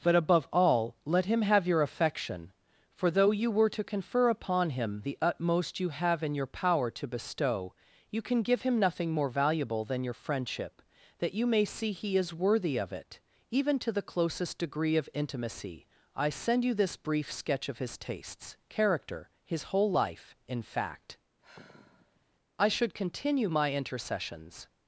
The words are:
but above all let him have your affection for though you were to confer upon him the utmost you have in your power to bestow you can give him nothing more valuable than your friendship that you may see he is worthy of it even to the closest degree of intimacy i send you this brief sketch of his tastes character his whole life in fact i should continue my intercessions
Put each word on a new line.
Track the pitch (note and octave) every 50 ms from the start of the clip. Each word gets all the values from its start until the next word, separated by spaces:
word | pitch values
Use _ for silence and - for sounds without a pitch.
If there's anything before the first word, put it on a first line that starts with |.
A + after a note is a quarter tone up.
| -
but | E3+ E3+
above | F3 D#3+ E3+ F3+ E3 C3+ -
all | - F3 F#3 E3 C3 A#2 A2 A#2+ - _ _
let | D3 E3 F3+ F3+
him | F#3 A3+ A#3 G#3+
have | G3 G#3+ G3+ F3
your | F3+ F3 D#3+
affection | D3 - - - E3+ D#3 - - - - G#2 F2 E2 F#2 _ _ _ _ _ _ _ _
for | _ - F#3 F3
though | D#3+ F#3+ G3 G3+
you | G#3+ G3+ A3+ A#3+
were | G3+ G#3+ A3 G#3+
to | - - G3+
confer | - - G3+ F3+ - - B3 B3 A#3+
upon | A3 - - - F#3 F3+ F3+ E3
him | B2+ B2+ A#2 G#2 G2+ G#2
the | G#2 C#3 - _
utmost | D3+ E3+ D3+ - E3 E3+ E3+ F3 E3+ - - -
you | F#3 F3
have | C#3 C#3+ F3 F3 E3+ D3+ D#3
in | D3 D3
your | C#3+ C3+
power | - - - - F3+ F3 D3+ B2+ A#2
to | - - -
bestow | A#2+ B2 A#2 - - - - D3+ C3 A#2 G2 F#2 F#2 _ _ _ _ _ _ _ _
you | - A3+ -
can | - B3 A#3+
give | G#3 A#3 B3 - -
him | C4 B3 A3+
nothing | G#3 F3+ - - E3+ E3
more | D#3+ D#3 C#3+ C3+
valuable | A#2+ C#3 C#3 D3+ D#3+ D#3+ C#3 A2 A2+ A2 A2
than | G#2+ C3 B2+ B2+
your | B2 A#2
friendship | - - - D3 C3 B2+ - - - G2 D#2+ _ - _ _ _ _ - - _ _
that | F3 E3 -
you | G#3 A#3+
may | A#3+ A3+ G#3+ G#3+
see | - - - A3+ G#3+
he | G3 - - G3+ F#3+
is | F#3+ F3+ E3+ E3+
worthy | D#3+ F3+ G3 G#3+ A3 F3+ E3 C3+
of | A2+ G2 F2+
it | F#2+ F2 C#2+ _ - - _ _ _ _ _ _
even | A3 C4 B3+ D4 C#4+
to | C4 - A#3
the | F#3+ G3+
closest | F#3+ - - F3+ E3+ E3 - - F3+ - -
degree | - E3+ D3 - D3+ D#3+ D#3 D#3
of | D#3+ C#3+ - -
intimacy | D3 D3 C#3 - B2 A#2 A2+ - - - F#2+ E2+ D#2 _ _ _ _ _ _ _
i | - C#3+ D3+
send | D3 - - - A#3+ B3 A#3+
you | B3 A#3+
this | G3 G3+ F3+ -
brief | - _ D3+ D#3 D3+ D3 -
sketch | - - - - C#3+ C3+ - -
of | A#2+
his | - C3 A#2+ -
tastes | - - - G#2+ D#2 - - - _ - - - _ _ _
character | - - G#3+ G#3 F3+ C#3+ _ - F#2+ D#2+ D#2+ _ _ _ _
his | - E3+ D#3 - -
whole | - G3 G#3 G#3
life | F#3 C#3 A#2 F2+ E2+ - - - - _ _
in | - B2+ A#2+ A2
fact | - - B2+ G#2 E2+ D2 - _ - - _ _ _ _ _ _ - - - - - - - - _ _ _ _ _ _ _ _ _ _ _ _ _ _ -
i | G3
should | A3 - - A#3+ G#3 -
continue | - G3+ F3 - - - C#4+ D4 C#4 A#3 F3+
my | D#3+ D3+ D3+ C#3+
intercessions | C#3 C#3+ C3 - C3 A#2 - - G#2+ F#2 - - - D#2+ D#2 E2 - - - _ _ _ _